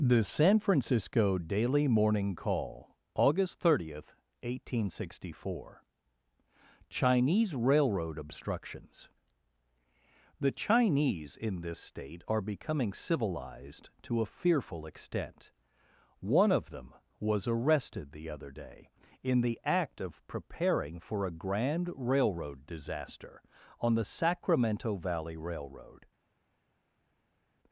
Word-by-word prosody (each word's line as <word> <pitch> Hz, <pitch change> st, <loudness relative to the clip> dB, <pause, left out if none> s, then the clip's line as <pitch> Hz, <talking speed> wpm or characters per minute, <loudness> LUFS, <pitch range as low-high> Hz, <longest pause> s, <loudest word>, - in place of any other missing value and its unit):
The 120 Hz, -3 st, +6 dB
San 165 Hz, -, +5 dB
Francisco 120 Hz, -, +2 dB
Daily 115 Hz, -, +2 dB
Morning 105 Hz, -4 st, +3 dB
Call, -, -, -4 dB, 0.2 s
August 180 Hz, +5 st, +3 dB
thirtieth, 80 Hz, -, +1 dB, 0.3 s
eighteen 120 Hz, -3 st, -3 dB
sixty -, -, -9 dB
four -, -, -8 dB, 1.1 s
CHINESE 140 Hz, -, +3 dB
RAILROAD 120 Hz, -, +3 dB
OBSTRUCTIONS 75 Hz, 0 st, -8 dB, 1.3 s
The 140 Hz, -, +3 dB
Chinese 145 Hz, -, +2 dB
in 100 Hz, -6 st, -4 dB
this 85 Hz, -1 st, -6 dB
State 85 Hz, +5 st, -11 dB
are 110 Hz, 0 st, +3 dB
becoming 110 Hz, +3 st, -2 dB
civilized 95 Hz, -, -4 dB
to 115 Hz, -1 st, 0 dB
a 110 Hz, -, -3 dB
fearful 130 Hz, -, 0 dB
extent. 80 Hz, -, -7 dB, 0.7 s
One -, -, +5 dB
of -, -, 0 dB
them 65 Hz, 0 st, -13 dB, 0.3 s
was 105 Hz, -2 st, 0 dB
arrested 115 Hz, -, +1 dB
the 80 Hz, +1 st, -9 dB
other 70 Hz, -2 st, -9 dB
day, 70 Hz, +1 st, -15 dB, 0.3 s
in 130 Hz, -1 st, +3 dB
the 120 Hz, -1 st, 0 dB
act 180 Hz, -5 st, +1 dB
of 85 Hz, -6 st, -8 dB
preparing 80 Hz, +4 st, -2 dB
for 100 Hz, 0 st, -3 dB
a 95 Hz, -, -3 dB
grand 115 Hz, -, -1 dB
railroad 105 Hz, -, 0 dB
disaster 80 Hz, -2 st, -9 dB, 0.4 s
on 120 Hz, -1 st, +3 dB
the 115 Hz, -1 st, +1 dB
Sacramento 120 Hz, -, +1 dB
Valley 85 Hz, -3 st, -4 dB
Railroad. 80 Hz, -4 st, -9 dB
110 Hz, 105 wpm, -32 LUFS, 85-135 Hz, 1.3 s, The